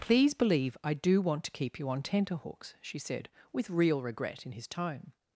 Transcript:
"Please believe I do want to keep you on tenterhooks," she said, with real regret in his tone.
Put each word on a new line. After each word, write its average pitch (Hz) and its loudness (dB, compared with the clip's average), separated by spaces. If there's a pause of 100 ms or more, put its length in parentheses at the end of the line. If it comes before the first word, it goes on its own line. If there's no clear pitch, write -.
"Please 269 6
believe 147 2
I 151 0
do 185 4
want 160 -2
to - -8
keep - -4
you 143 -4
on 131 -4
tenterhooks," - -4
she - -10
said, - -8 (240)
with 254 -4
real 170 4
regret 120 -6
in 131 -10
his 113 -12
tone. 165 -8 (220)